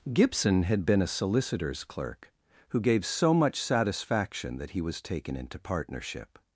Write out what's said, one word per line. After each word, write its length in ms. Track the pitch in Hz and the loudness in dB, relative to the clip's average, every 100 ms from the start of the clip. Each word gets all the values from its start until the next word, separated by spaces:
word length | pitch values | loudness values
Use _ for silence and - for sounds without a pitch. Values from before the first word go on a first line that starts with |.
| - | -2
Gibson 520 | 120 226 - 107 95 | 2 2 4 4 4
had 200 | 90 107 | 4 2
been 200 | 87 101 | 4 4
a 40 | 90 | 2
solicitor's 760 | - 98 117 - 92 78 67 | 0 0 0 0 -4 -4 -6
clerk, 500 | - - 64 - - _ _ _ _ | -10 -8 -8 -8 -20 _ _ _ _
who 100 | 127 | 0
gave 260 | 113 113 | 2 2
so 300 | - - 160 | 0 2 4
much 260 | 165 143 - | 6 4 0
satisfaction 960 | - 123 104 - - 110 101 - 64 64 | 0 2 2 -2 -2 -2 -2 -6 -8 -8
that 140 | 73 | -6
he 100 | - | -4
was 180 | 82 80 | -4 -6
taken 360 | - 85 69 | -6 -6 -4
into 240 | 67 64 - | -6 -8 -12
partnership. 800 | - 87 71 64 - - 53 - _ | -4 -4 -4 -8 -10 -12 -14 -20 _